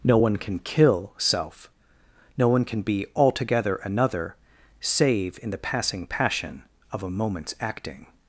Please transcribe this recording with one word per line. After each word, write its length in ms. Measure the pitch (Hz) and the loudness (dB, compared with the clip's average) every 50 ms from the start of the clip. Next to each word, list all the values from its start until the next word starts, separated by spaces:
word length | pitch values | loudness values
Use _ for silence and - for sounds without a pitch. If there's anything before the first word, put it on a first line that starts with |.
| - | 4
No 140 | 131 120 | 4 6
one 220 | 113 110 110 104 98 | 6 6 4 2 -2
can 220 | - - 95 87 | -4 -6 -8 -8
kill 520 | _ - - 156 156 139 101 87 98 - _ - | _ -6 4 6 6 6 6 2 -4 -10 _ -4
Self. 520 | - - - 92 80 80 - - - - _ _ _ _ _ _ _ _ _ _ _ _ _ - | -2 -2 0 -2 -4 -8 -12 -20 -20 -20 _ _ _ _ _ _ _ _ _ _ _ _ _ 2
No 100 | 123 120 | 4 4
one 160 | 123 127 120 | 4 4 2
can 180 | - - 110 | 0 -4 -4
be 240 | 101 113 104 98 98 - _ | 0 0 -2 -2 -2 -4 _
altogether 600 | - 143 135 127 - 127 113 120 117 107 104 95 - - | 4 4 4 4 0 -2 0 0 0 0 0 -2 -2 -4
another, 520 | 98 98 113 131 127 - 87 82 92 - _ _ _ _ _ _ _ _ _ | -4 0 0 0 0 0 -4 -6 -8 -10 _ _ _ _ _ _ _ _ _
save 580 | - - - - 147 135 120 101 92 92 - - | -6 -4 0 2 2 2 2 0 -2 -4 -6 -8
in 80 | - 113 | -8 -8
the 80 | 98 - | -8 -6
passing 480 | - - - 120 107 - - 92 85 | -6 -6 -4 -4 -4 -4 -6 -6 -10
passion 580 | - - - 135 110 - - - - 67 69 - _ _ _ _ _ | -8 -4 -2 -2 -2 -2 -4 -8 -10 -14 -16 -20 _ _ _ _ _
of 140 | - 104 98 | -10 -8 -6
a 60 | 92 | -6
moment's 440 | 92 98 110 110 98 82 78 - - _ | -2 -2 -2 -2 -4 -6 -8 -10 -8 _
acting. 500 | 117 110 - - - - 67 - - - _ _ _ | -6 -6 -6 -8 -12 -14 -14 -14 -20 -20 _ _ _